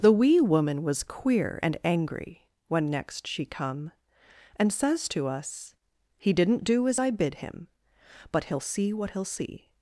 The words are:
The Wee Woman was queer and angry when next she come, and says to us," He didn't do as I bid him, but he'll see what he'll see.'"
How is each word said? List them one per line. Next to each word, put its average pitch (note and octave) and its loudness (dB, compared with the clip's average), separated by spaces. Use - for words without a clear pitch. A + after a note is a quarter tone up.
The G#3+ 10
Wee C4+ 6
Woman D3+ 4
was D3 -2
queer A3+ 0
and - 0
angry E3+ -4
when D#3+ 0
next - -6
she - -6
come, C#3+ -6
and G#3 2
says D4+ 0
to C#3 -2
us," - -10
He - 0
didn't F3+ 4
do A#3+ 2
as C4 0
I C4 0
bid E3 -2
him, - -14
but D#3+ -2
he'll C#3+ -6
see G3+ -4
what G#3 -6
he'll F#3+ -6
see.'" - -10